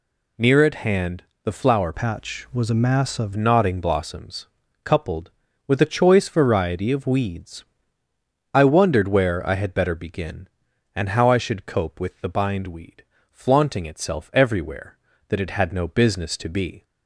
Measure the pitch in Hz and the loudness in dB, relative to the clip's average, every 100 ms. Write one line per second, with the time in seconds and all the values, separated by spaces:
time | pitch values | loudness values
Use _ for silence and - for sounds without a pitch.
0 | _ _ _ - 120 139 151 - 113 98 | _ _ _ 0 4 6 4 0 -2 -2
1 | 87 87 _ _ - - 131 110 85 - | -2 -6 _ _ -8 0 2 2 0 -4
2 | 117 107 - - - 123 113 113 123 135 | -6 -6 -10 -14 -8 -4 -2 0 2 0
3 | 131 - 107 101 110 117 98 90 87 76 | -2 -4 -6 -2 2 4 2 -2 -2 -2
4 | - 85 - - - _ _ _ - 151 | -4 -14 -16 -18 -20 _ _ _ 0 0
5 | - 82 90 _ _ _ - 135 151 - | 0 -8 -10 _ _ _ -4 0 0 4
6 | 180 190 - 170 131 104 87 87 104 139 | 4 4 4 0 2 2 0 -4 -4 -4
7 | 135 131 113 82 - - _ _ _ _ | -2 -2 -2 -8 -16 -20 _ _ _ _
8 | _ _ _ _ _ 139 139 160 196 123 | _ _ _ _ _ 4 6 6 4 4
9 | 98 98 92 87 - 95 101 95 90 82 | 4 2 2 0 -2 -2 -2 -2 -2 -4
10 | 85 - 82 - 95 _ _ _ _ - | -8 -10 -10 -12 -18 _ _ _ _ -8
11 | 98 107 123 123 - 98 - - 82 - | -4 2 4 4 0 -8 -6 -6 -6 -6
12 | 90 _ 95 104 101 98 95 82 - _ | -10 _ -6 -4 -4 -4 -8 -14 -18 _
13 | _ _ _ _ - 135 151 104 80 - | _ _ _ _ 2 2 2 -4 -8 -10
14 | - - - 127 131 104 78 - - _ | -8 -8 -2 2 2 0 -4 -12 -16 _
15 | _ _ _ 101 95 - 92 92 85 - | _ _ _ -4 -4 -2 -2 -2 -2 2
16 | 117 92 80 - 82 92 85 - _ _ | 2 0 -8 -8 -6 -6 -6 -10 _ _